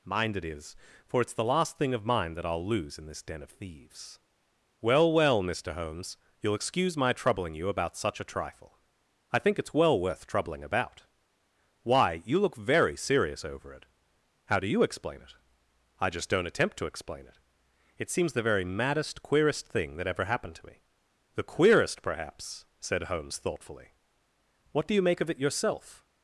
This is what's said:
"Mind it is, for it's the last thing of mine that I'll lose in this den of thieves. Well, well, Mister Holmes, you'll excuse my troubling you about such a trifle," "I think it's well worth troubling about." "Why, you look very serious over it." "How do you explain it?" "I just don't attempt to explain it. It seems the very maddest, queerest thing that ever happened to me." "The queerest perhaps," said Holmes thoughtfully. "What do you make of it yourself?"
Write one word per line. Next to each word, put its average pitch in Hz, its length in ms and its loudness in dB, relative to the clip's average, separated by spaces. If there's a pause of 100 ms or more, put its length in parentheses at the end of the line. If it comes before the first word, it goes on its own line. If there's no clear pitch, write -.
"Mind 104 320 0
it 87 100 -4
is, 76 300 -10 (300)
for 127 160 0
it's - 120 -2
the 117 100 -2
last 147 340 2
thing 135 160 0
of 107 120 -4
mine 104 280 0
that 82 120 -8
I'll 85 200 -2
lose 92 320 -2
in 82 80 -16
this 76 160 -14
den 78 220 -10
of 69 80 -20
thieves. - 680 -16 (600)
Well, 147 320 6
well, 143 300 6
Mister 87 300 -4
Holmes, 82 440 -8 (240)
you'll 104 140 2
excuse 175 420 -2
my 127 160 2
troubling 95 420 0
you 80 140 -4
about 92 300 -2
such - 220 -2
a 101 100 -10
trifle," - 480 -8 (520)
"I 120 100 0
think 202 200 2
it's - 140 -12
well 151 260 6
worth 90 260 -2
troubling 80 380 -4
about." 101 400 -4 (760)
"Why, 107 420 4
you 135 160 0
look 196 160 2
very 107 400 2
serious 95 480 0
over 69 300 -12
it." 65 100 -20 (600)
"How 101 120 2
do 92 100 0
you 202 160 4
explain - 360 -6
it?" - 160 -20 (640)
"I 95 80 0
just 85 220 -6
don't 90 180 0
attempt - 300 -2
to 95 80 -4
explain 71 400 -10
it. - 120 -20 (600)
It 113 120 -8
seems 175 220 0
the 120 100 -2
very 104 220 2
maddest, 123 580 -2
queerest 151 460 0
thing 78 300 -4
that 92 100 -4
ever 90 160 -2
happened 98 320 -4
to - 100 -20
me." - 140 -20 (540)
"The 104 100 -4
queerest 165 580 4
perhaps," - 640 -8 (160)
said 90 240 -2
Holmes 76 340 -6
thoughtfully. 76 540 -8 (800)
"What 151 160 -2
do 214 60 2
you 202 80 6
make 175 180 2
of 160 100 0
it - 80 -4
yourself?" - 680 -2 (180)